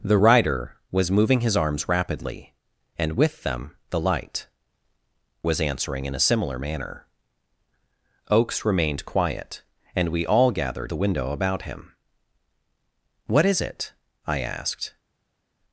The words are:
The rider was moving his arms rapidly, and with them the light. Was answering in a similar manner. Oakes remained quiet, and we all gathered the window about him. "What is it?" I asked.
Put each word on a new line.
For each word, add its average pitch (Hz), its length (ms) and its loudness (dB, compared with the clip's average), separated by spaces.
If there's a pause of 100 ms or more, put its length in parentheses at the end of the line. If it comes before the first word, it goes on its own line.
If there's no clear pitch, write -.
The 101 140 4
rider 92 600 4 (160)
was 92 180 2
moving 110 300 4
his 104 160 0
arms 76 320 0
rapidly, 67 640 -4 (440)
and 80 200 -2
with 151 260 0
them 64 320 -4 (140)
the 82 100 -2
light. - 480 -4 (920)
Was 80 200 0
answering 71 440 -2
in 69 80 -4
a 67 140 -2
similar 80 320 0
manner. 69 480 -8 (1200)
Oakes 113 380 2
remained 82 400 2
quiet, 80 580 -2 (320)
and 87 140 2
we 82 180 0
all 123 240 4
gathered 64 400 -4
the 78 120 -2
window 76 300 0
about 95 320 -2
him. - 300 -12 (1300)
"What 147 220 4
is 196 120 0
it?" - 340 -8 (340)
I 73 140 -2
asked. - 520 -8 (800)